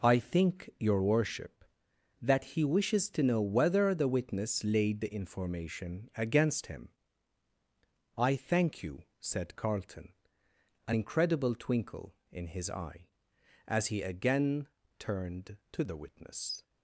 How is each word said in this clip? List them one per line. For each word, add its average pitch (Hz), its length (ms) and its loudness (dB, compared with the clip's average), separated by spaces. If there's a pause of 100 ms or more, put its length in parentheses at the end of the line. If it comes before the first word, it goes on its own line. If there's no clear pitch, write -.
"I 123 140 8
think, - 600 2
your 104 240 4
worship, - 600 0 (600)
that - 340 2
he 160 60 4
wishes 190 480 2
to 156 120 0
know 120 160 4
whether 165 540 2
the 147 140 0
witness 120 560 -2
laid 107 400 2
the 107 120 -4
information 90 1000 -6
against 143 520 2
him." 67 260 -14 (1200)
"I 131 200 2
thank 175 440 0
you," 71 220 -8 (160)
said - 380 -6
Carlton, - 560 -4 (720)
an 113 100 0
incredible 135 640 2
twinkle 110 580 -4 (160)
in 87 180 -6
his 87 220 -6
eye, - 380 -8 (600)
as 110 180 0
he 104 140 -2
again 139 680 0 (320)
turned 92 580 -6 (140)
to 156 140 -2
the 85 100 -8
witness. - 680 -12 (200)